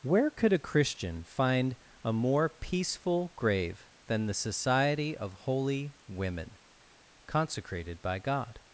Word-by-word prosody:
Where 205 - +5
could 225 -6 +3
a 190 - +7
Christian 95 - 0
find 130 +6 +2 0.3
a 115 - 0
more 130 +8 +3
peaceful 175 +1 -1
grave 95 -7 0 0.2
than 110 -1 0
the 105 - -1
society 135 +8 +2
of 100 -7 -7
holy 135 +6 -2
women, 95 -4 -5 0.7
consecrated 95 - -3
by 95 0 -2
God? 120 +1 -3
130 Hz, 125 wpm, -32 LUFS, 100-150 Hz, 0.7 s, a